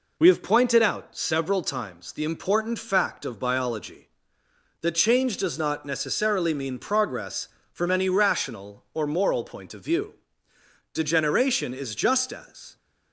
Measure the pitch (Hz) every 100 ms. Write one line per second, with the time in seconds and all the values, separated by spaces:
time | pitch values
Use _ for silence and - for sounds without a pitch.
0 | _ _ 170 175 - 220 254 233 214 110
1 | - - - 160 165 196 - 135 101 87
2 | - - 151 160 - 208 220 233 - 196
3 | 160 - 135 104 123 131 127 110 101 82
4 | _ _ _ _ _ _ _ _ 170 -
5 | 214 247 262 190 190 139 151 147 143 131
6 | 131 - 214 202 170 147 135 127 - 208
7 | 196 123 98 - - _ _ - 175 185
8 | 185 185 208 180 - 104 101 101 _ 160
9 | 147 160 196 127 110 107 92 104 110 160
10 | 85 - _ _ _ _ _ _ _ -
11 | 147 160 151 185 269 - 135 131 123 110
12 | 202 262 - 90 - - - - _ _
13 | _